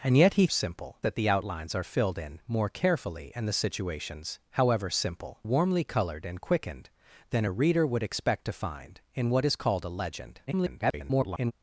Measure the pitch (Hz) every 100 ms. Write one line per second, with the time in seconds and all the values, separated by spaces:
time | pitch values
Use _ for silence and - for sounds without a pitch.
0 | 135 131 185 - 190 - 87 - - -
1 | 117 - 107 98 95 82 82 101 85 139
2 | 101 85 76 78 - 113 104 - 185 170
3 | - 80 - 120 107 - 104 - 90 76
4 | - 76 78 - _ - 127 110 101 -
5 | - 87 - - 107 131 180 180 - 120
6 | 90 78 85 90 - 175 - 67 - _
7 | _ - _ 120 107 95 156 165 151 120
8 | 107 - - 107 - - 85 73 64 -
9 | _ - 120 127 143 - 123 95 87 90
10 | 87 - 60 - - 185 180 90 - -
11 | - 131 104 92 120 -